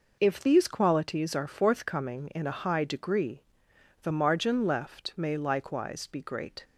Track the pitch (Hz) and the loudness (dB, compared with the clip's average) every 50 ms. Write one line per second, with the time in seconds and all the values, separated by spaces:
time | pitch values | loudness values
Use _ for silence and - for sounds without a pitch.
0 | _ _ _ _ 208 202 175 - - 269 285 359 359 - - - 214 180 165 156 | _ _ _ _ 2 2 2 2 2 6 6 6 6 4 0 2 4 4 4 4
1 | 156 - - 156 156 160 - 147 143 147 - - 196 214 240 - - - - 151 | 2 0 -2 -2 -2 -2 -2 -4 -4 -4 -2 2 2 2 2 2 -2 -6 -4 -4
2 | 135 127 123 131 143 143 - 165 160 139 135 - - 185 170 160 151 143 151 131 | -4 -4 -6 -8 -10 -8 -6 -4 -4 -4 -4 -4 -4 -2 0 0 0 -2 -4 -8
3 | - 180 196 214 160 113 113 - _ _ _ _ _ _ _ _ _ _ _ _ | -4 -2 0 0 0 -2 -6 -10 _ _ _ _ _ _ _ _ _ _ _ _
4 | - 165 156 156 151 147 165 170 - 233 240 254 226 180 143 120 139 - - - | -4 -4 0 2 4 2 2 2 2 0 0 2 2 2 0 0 -2 -8 -16 -14
5 | _ - - - 165 151 151 151 147 143 135 139 - - 151 127 104 - - - | _ -12 -6 -4 -4 -2 -2 -2 0 0 -2 -2 -2 -6 -8 -6 -6 -8 -10 -12
6 | - - - 139 - - 131 113 - - _ - - _ _ | -12 -10 -12 -12 -8 -8 -8 -8 -8 -10 _ -16 -18 _ _